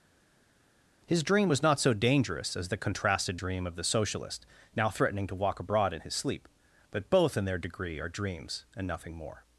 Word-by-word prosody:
His 170 -1 +2
dream 200 +5 +5
was 145 0 +2
not 150 -3 +6
so 135 -4 +5
dangerous 120 - +2
as 90 -1 -5
the - - -2
contrasted 95 -1 +1
dream 90 +1 -4
of 90 -1 -8
the 85 - -7
socialist, 105 0 0 0.3
now - - +3
threatening 100 0 0
to 95 - -7
walk 95 +1 -1
abroad - - +1
in - - -10
his - - -6
sleep, - - -2 0.4
but 105 -1 -6
both 170 -10 +5
in 100 - -1
their 95 -1 -2
degree 85 -2 -7
are 85 +4 -6
dreams 95 -2 -6
and 95 - -5
nothing 85 -1 -7
more. 80 -1 -13
95 Hz, 195 wpm, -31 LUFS, 90-125 Hz, 0.4 s, not